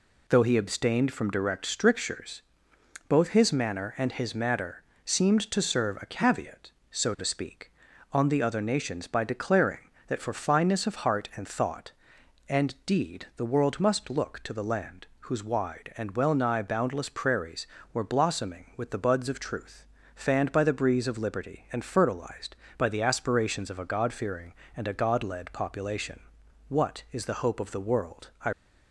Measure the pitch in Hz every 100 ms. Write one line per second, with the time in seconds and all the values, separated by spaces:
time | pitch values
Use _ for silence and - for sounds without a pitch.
0 | _ _ _ 127 117 117 98 - 120 117
1 | 135 - 107 98 98 92 - - 220 233
2 | - - - - _ _ _ _ _ -
3 | _ 151 170 214 226 139 117 95 101 -
4 | 131 - 117 107 117 120 87 - _ _
5 | - - 185 214 - - - 127 110 98
6 | - - 240 170 73 - - _ _ -
7 | 120 104 - - 90 - - _ - -
8 | - 139 139 143 117 110 107 139 - 87
9 | - 117 113 123 - 190 123 - _ _
10 | - 135 - 117 - 151 180 190 220 -
11 | 127 104 - - 98 - 107 73 - _
12 | _ - _ _ - 139 139 - - 196
13 | 85 90 - - 117 139 143 - 202 202
14 | - 139 - - - 110 104 113 87 92
15 | - - - 123 107 113 90 80 - -
16 | 110 101 147 147 120 117 98 110 127 139
17 | 139 - 135 117 82 82 - - - 117
18 | 101 127 165 160 98 82 - - 120 104
19 | 123 131 127 131 - 110 - - - -
20 | - - - 135 139 156 151 131 131 127
21 | 120 110 110 98 87 - - 123 - 185
22 | 156 90 80 - - - - - 120 104
23 | 113 127 - 123 110 - 95 92 90 104
24 | 120 - 107 90 85 - - - 107 98
25 | 113 120 107 90 90 - 95 101 101 104
26 | - 82 - - - - - 139 135 -
27 | - 123 - 104 127 107 101 98 101 120
28 | 90 - - _ 117 - _ _ _